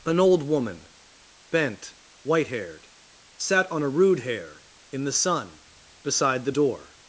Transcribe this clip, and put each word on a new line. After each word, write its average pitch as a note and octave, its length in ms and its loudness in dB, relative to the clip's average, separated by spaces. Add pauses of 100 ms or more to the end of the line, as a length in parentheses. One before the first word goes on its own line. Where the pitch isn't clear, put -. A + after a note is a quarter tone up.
An E3 160 0
old F#3 220 6
woman, B2 460 -4 (640)
bent, C#3 420 -2 (300)
white D3+ 240 0
haired, F2+ 420 -10 (480)
sat F#3+ 340 0
on D#3 120 -4
a C#3+ 80 0
rude F3 320 4
hair, G2 420 -8 (300)
in C3+ 120 -6
the C#3 80 -4
sun, C3+ 400 -2 (500)
beside C3 420 0
the C#3 60 0
door. C3+ 480 -2 (120)